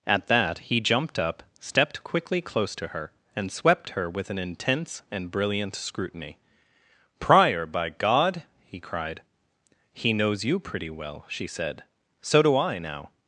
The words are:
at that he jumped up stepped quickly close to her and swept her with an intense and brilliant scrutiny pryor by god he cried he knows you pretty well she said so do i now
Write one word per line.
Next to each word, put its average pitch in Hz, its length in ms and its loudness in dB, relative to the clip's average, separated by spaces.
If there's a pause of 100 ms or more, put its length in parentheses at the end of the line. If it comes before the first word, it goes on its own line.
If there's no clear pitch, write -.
at 101 200 0
that 104 320 2
he - 220 -2
jumped 117 400 0
up - 240 -4 (160)
stepped - 440 0
quickly 170 380 -2
close 107 340 -2
to - 140 -8
her 78 220 -8 (240)
and 98 160 -4
swept - 400 2
her 87 180 -4
with 92 200 -6
an 101 80 -4
intense 95 760 -4
and 90 200 -6
brilliant 101 440 -2
scrutiny 82 640 -8 (840)
pryor 139 460 6
by 85 240 -2
god 147 540 2 (220)
he 95 140 -12
cried 80 420 -6 (720)
he 117 200 0
knows 107 320 0
you 156 140 0
pretty 85 300 -8
well 78 380 -10
she - 200 -8
said 76 360 -6 (380)
so - 200 4
do 151 140 4
i 139 240 0
now 76 300 -8 (180)